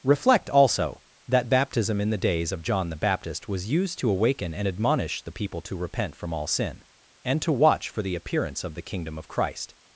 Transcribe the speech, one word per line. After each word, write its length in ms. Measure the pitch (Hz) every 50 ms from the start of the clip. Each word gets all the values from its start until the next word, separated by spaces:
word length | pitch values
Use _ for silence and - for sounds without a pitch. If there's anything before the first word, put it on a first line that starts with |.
| -
Reflect 460 | 131 143 - - 254 254 202 - -
also, 520 | - 139 139 127 - - 87 73 - - _ _ _ _ _
that 220 | - 123 127 123 120
baptism 520 | 127 127 139 - - 127 104 110 107 101
in 80 | 104 107
the 80 | 110
days 340 | 98 113 104 87 82 85 80
of 100 | 95 85
John 280 | 80 - 107 98 90 85
the 60 | 82
Baptist 520 | 78 - 104 95 - - 85 76 - -
was 220 | - 98 92 92 107
used 300 | 135 175 196 175 - -
to 100 | - 117
awaken 440 | 98 92 107 123 139 - 95 85 80
and 140 | 87 104
admonish 560 | 98 90 92 110 127 156 135 85 76 - - -
the 80 | 85
people 300 | 85 - 104 95 - 85
to 160 | - - 101
repent 380 | 85 90 85 - - 107 82 71
from 180 | - - 85 82
all 140 | 78 76
sin, 360 | - - - 117 82 - - - _ _ _ _ _ _ _ _
and 180 | 123 135 156
to 100 | - 165
watch 380 | 147 117 147 156 104 - - -
for 120 | - 113
the 140 | 95 95 90
appearance 480 | 85 _ - - 160 110 76 69 - -
of 100 | 85 78
the 80 | 85
Kingdom 360 | - - - 92 82 80 78
of 100 | 78 -
Christ. 480 | - - - 104 78 - - - - - _ _ _ _